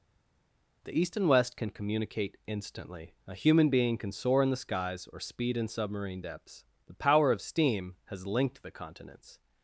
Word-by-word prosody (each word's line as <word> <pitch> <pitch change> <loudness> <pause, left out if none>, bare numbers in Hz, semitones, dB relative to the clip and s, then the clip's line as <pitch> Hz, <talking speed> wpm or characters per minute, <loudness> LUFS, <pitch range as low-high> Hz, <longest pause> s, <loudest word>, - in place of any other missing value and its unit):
The - - -2
east 175 +1 0
and 195 -6 +2
west 125 -2 +5
can 110 - -4
communicate 105 0 -4
instantly. 100 -5 -9
A 95 - -11
human 155 +7 +6
being 120 -3 +2
can 100 -3 -6
soar 130 +7 +2
in 135 - +3
the 130 - 0
skies 90 -7 -5
or - - -12
speed 120 0 -4
in 115 -1 -1
submarine 100 -4 -5
depths. 90 - -13 0.2
The 85 - -18
power 145 +5 +5
of - - -2
steam 105 - 0
has 95 -1 -10
linked 125 +6 -1
the - - -13
continents. - - -15
110 Hz, 175 wpm, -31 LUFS, 100-135 Hz, 0.2 s, human